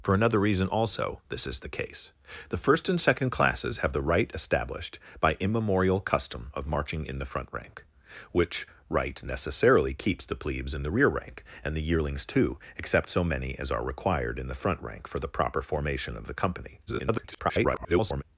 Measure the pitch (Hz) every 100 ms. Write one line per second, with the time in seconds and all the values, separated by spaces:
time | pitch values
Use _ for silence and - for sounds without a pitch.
0 | - 95 113 110 107 95 95 107 113 -
1 | - - _ - 65 - - - - -
2 | - _ - - - - - 156 - 175
3 | 143 127 127 - 67 64 60 - - 69
4 | 69 85 - - - 71 60 - - -
5 | - - 87 - 98 113 107 92 92 95
6 | - 71 - 64 60 67 67 76 73 80
7 | 76 67 - - - - - - - _
8 | - - - 90 85 - - - _ 76
9 | 65 69 64 64 76 - 120 113 64 65
10 | 101 - - - - 64 65 69 71 107
11 | 131 67 - - - - 73 78 78 82
12 | 73 71 - 135 92 - - - - 82
13 | - 95 87 69 65 64 67 57 64 65
14 | - 78 60 60 65 67 101 - 58 52
15 | - - - - 67 67 - 76 73 67
16 | - 57 - - 98 - - - - -
17 | - 110 - - - 98 - 65 - 117
18 | 107 69 -